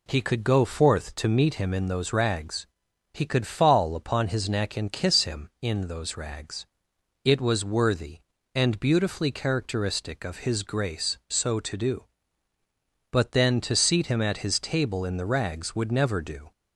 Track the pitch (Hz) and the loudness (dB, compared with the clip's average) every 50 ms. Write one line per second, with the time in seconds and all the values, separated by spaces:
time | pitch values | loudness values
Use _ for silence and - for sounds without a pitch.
0 | _ - - 131 - - 127 117 107 131 131 135 120 - - - 151 143 117 87 | _ -2 -2 -2 0 0 -2 -2 2 4 4 4 4 2 2 4 6 6 6 4
1 | - - - - - 113 110 123 147 156 - - 98 92 92 95 95 92 90 90 | 0 -6 -8 -2 0 2 4 4 4 2 0 -2 -2 -2 0 0 0 0 -2 -2
2 | 90 - - 110 117 113 95 80 78 82 - - - _ _ _ _ _ _ _ | -2 -2 0 0 2 2 0 -2 -6 -10 -10 -12 -12 _ _ _ _ _ _ _
3 | _ _ - - 151 - - 127 107 - - - 165 151 139 110 87 78 80 82 | _ _ -6 -6 -4 0 0 -2 -2 -2 2 4 6 6 8 6 4 0 -4 -6
4 | - - 117 117 113 98 95 110 98 98 101 101 107 - - 110 107 104 - - | -4 -2 0 0 0 0 0 -2 0 0 0 0 0 -2 -4 -6 -6 -6 -4 -2
5 | - 185 185 - - - 76 76 73 - _ _ - 117 107 101 95 85 85 82 | 0 2 4 4 2 2 -4 -10 -12 -16 _ _ -4 -2 -2 -2 -2 -4 -6 -8
6 | 80 - - - 78 69 73 78 78 - - - - _ _ _ _ _ _ _ | -8 -8 -8 -8 -10 -10 -10 -12 -12 -12 -14 -14 -14 _ _ _ _ _ _ _
7 | _ _ _ _ _ 127 143 135 131 120 117 101 98 98 104 113 117 113 101 82 | _ _ _ _ _ 2 4 4 2 0 0 0 -2 -2 0 2 2 2 0 -2
8 | 78 73 78 - _ _ _ _ _ _ _ 131 127 123 113 - - 131 156 175 | -6 -14 -16 -20 _ _ _ _ _ _ _ 0 2 2 0 0 2 2 2 2
9 | 196 185 - - 165 143 - - - 135 131 127 110 - - 113 104 98 - - | 2 -2 -2 -2 -2 -2 -2 -2 -2 -2 -2 -2 -4 -4 -2 -2 -2 0 -2 -4
10 | - - 78 _ - 90 87 - - 127 117 104 98 - - 107 104 87 80 - | -8 -10 -12 _ -10 -10 -10 -4 -4 -2 -2 -2 -4 -4 -4 -2 -2 -4 -4 -4
11 | - - - - _ _ - - - 123 117 110 - - - 98 110 131 123 - | -4 -6 -6 -6 _ _ -2 -2 0 0 -2 -2 -4 -6 -6 -2 -2 -2 -2 -4
12 | - _ _ _ _ _ _ _ _ _ _ _ _ _ _ _ _ _ _ _ | -10 _ _ _ _ _ _ _ _ _ _ _ _ _ _ _ _ _ _ _
13 | _ _ - 127 113 - - 127 127 127 127 120 - - 117 - - - 165 175 | _ _ 0 0 0 2 2 4 4 4 4 2 0 0 0 2 2 2 2 2
14 | 165 - 123 113 110 104 98 - - 101 95 - - - - 160 151 120 95 92 | 2 0 0 0 0 0 -2 -2 -2 -2 -2 -2 -4 -2 -2 -2 0 0 -2 -2
15 | 92 90 90 90 90 98 120 135 117 87 80 80 80 - - 110 113 110 117 131 | -2 -2 -2 -4 -2 0 0 0 0 -2 -4 -6 -10 -6 -4 -4 -2 0 2 0
16 | 143 123 107 90 76 78 78 67 71 - _ _ _ _ _ | 2 2 0 -4 -4 -6 -10 -12 -14 -20 _ _ _ _ _